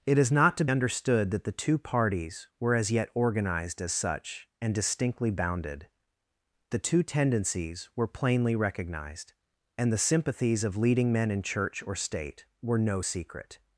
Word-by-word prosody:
It 140 0 +3
is 140 -3 +5
not 155 +5 +6
to 170 - +2
understood 125 -5 +2
that 105 - -3
the 105 -3 -6
two 155 0 +2
parties 100 -10 -2
were 120 0 +3
as 110 -2 +1
yet 115 -1 +1
organized 95 -8 -1
as 90 -1 -4
such - - -3
and 110 -2 -1
distinctly 120 +2 0
bounded; 85 -6 -4 0.8
the - - -1
two 170 +1 +3
tendencies 100 - -1
were 115 -1 +1
plainly 120 0 +1
recognized, 85 -7 -5 0.4
and 120 0 +1
the 110 -3 +2
sympathies 130 -8 +2
of 105 -3 -2
leading 120 +2 +3
men 115 -2 +1
in 100 -1 -2
church - - -3
or - - -6
state - - -5 0.2
were 120 -1 +1
no 105 -4 0
secret. 90 -2 -6
115 Hz, 160 wpm, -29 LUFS, 95-125 Hz, 0.8 s, not